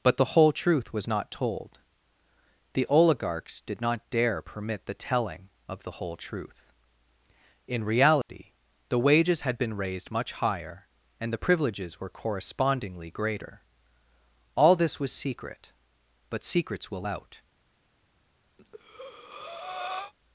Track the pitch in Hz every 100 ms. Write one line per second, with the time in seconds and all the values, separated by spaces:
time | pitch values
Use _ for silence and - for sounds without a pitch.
0 | - - 131 170 156 - 175 156 - 110
1 | 107 107 - - 123 95 - - _ _
2 | _ _ _ _ _ _ _ - 127 147
3 | 170 143 92 82 - - - 107 117 117
4 | _ 117 120 87 - 110 104 107 - 101
5 | - 127 110 82 95 _ - 95 - -
6 | 87 82 - 104 - - _ _ _ _
7 | _ _ _ _ _ _ - 123 107 117
8 | 143 151 - - - _ _ _ _ 123
9 | 131 151 165 165 131 123 117 104 95 95
10 | - 110 123 - 120 92 82 85 _ _
11 | _ _ 117 110 - 175 139 101 87 -
12 | 95 - 113 98 - - 135 135 101 90
13 | 82 - 107 107 - - _ _ _ _
14 | _ _ _ _ _ - 156 175 165 -
15 | 139 - 139 - 69 - - _ _ _
16 | _ _ _ 113 - 175 - 95 - 95
17 | 98 87 - - _ _ _ _ _ _
18 | _ _ _ _ _ _ - - - -
19 | 554 - - - - - 370 370 359 370
20 | 403 _ _